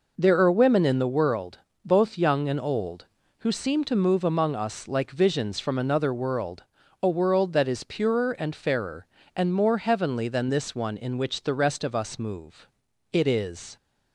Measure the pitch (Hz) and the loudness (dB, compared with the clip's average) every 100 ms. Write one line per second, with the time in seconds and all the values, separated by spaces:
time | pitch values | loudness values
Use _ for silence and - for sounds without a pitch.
0 | _ - 180 175 180 185 262 220 156 131 | _ 2 4 6 4 6 6 6 4 2
1 | 127 139 151 110 90 - _ _ - 185 | 2 2 2 0 -4 -16 _ _ 2 2
2 | 220 - 165 139 147 143 131 127 90 87 | 2 2 2 2 0 -2 -2 -2 -4 -10
3 | - _ _ _ 226 - 262 302 285 226 | -18 _ _ _ -4 -2 -2 -2 0 0
4 | 185 190 175 160 156 120 107 - - 135 | 2 2 0 0 -2 -2 -6 -8 -4 -4
5 | 131 135 190 160 104 98 - 131 131 151 | -4 0 0 2 -4 -4 -4 -2 0 0
6 | 147 120 131 127 90 92 _ _ _ _ | 0 -2 -4 -4 -6 -10 _ _ _ _
7 | 190 170 185 190 190 156 131 123 - - | -2 0 2 2 2 2 0 -2 -6 -2
8 | 220 226 247 247 156 151 - 131 95 80 | 0 0 -2 -2 -6 -4 -2 -2 -4 -10
9 | - _ _ - 180 185 214 226 226 226 | -16 _ _ -2 0 2 2 2 0 0
10 | 165 120 117 127 127 139 - 123 110 107 | 0 -2 -2 0 0 0 -2 -4 -4 -4
11 | 127 127 131 - - 135 143 - 139 117 | -6 -4 -4 -4 -4 0 0 0 -4 -4
12 | 107 - 110 92 78 - - _ _ _ | -4 -6 -6 -6 -12 -20 -20 _ _ _
13 | _ 175 143 117 95 85 - - _ _ | _ 0 2 0 -2 -10 -16 -20 _ _
14 | _ | _